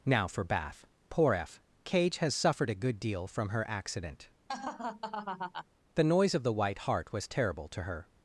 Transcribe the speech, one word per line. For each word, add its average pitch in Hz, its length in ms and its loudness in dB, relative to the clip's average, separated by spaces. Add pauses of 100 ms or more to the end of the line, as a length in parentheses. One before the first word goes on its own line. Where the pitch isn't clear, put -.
Now 117 220 4
for - 160 -4
Bath. 87 420 -2 (240)
Poor 151 240 4
F. 85 280 -4 (220)
Cage 180 340 2
has 151 160 0
suffered 147 360 2
a 110 60 0
good 110 240 -2
deal 98 280 -2
from 107 220 -2
her 110 180 -2
accident. 95 640 -6 (1700)
The 165 80 4
noise 175 320 4
of 143 80 0
the 120 100 2
White 101 260 2
Hart 98 340 -2
was 104 140 -4
terrible 82 420 0
to 98 140 -6
her. 82 260 -6 (160)